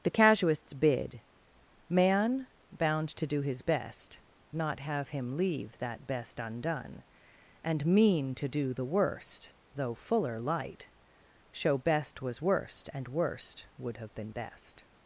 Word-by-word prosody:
The - - +2
casuists 210 -11 +6
bid: 135 -4 +2 0.7
man, 200 +9 +4 0.2
bound 155 -1 +1
to 160 +1 -3
do 145 0 0
his 135 -3 -2
best, - - -2 0.4
Not 155 -3 -1
have 145 0 -3
him 135 -2 -4
leave 165 - -1
that 120 -2 -6
best 120 -4 -4
undone 120 +8 -5 0.6
And 155 -2 -1
mean 175 -7 +6
to 140 +2 -3
do 135 -1 -1
the 130 0 -3
worst, 190 +8 0 0.2
though 130 -5 -3
fuller 185 - 0
light 115 - -3 0.6
Show 140 - +2
best 150 +1 +1
was 125 -1 -4
worst 190 +3 0
and 135 -3 -7
worst 160 +4 -2
would 120 -3 -7
have 110 -2 -12
been 110 0 -8
best. - - -8
145 Hz, 140 wpm, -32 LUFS, 125-170 Hz, 0.7 s, casuists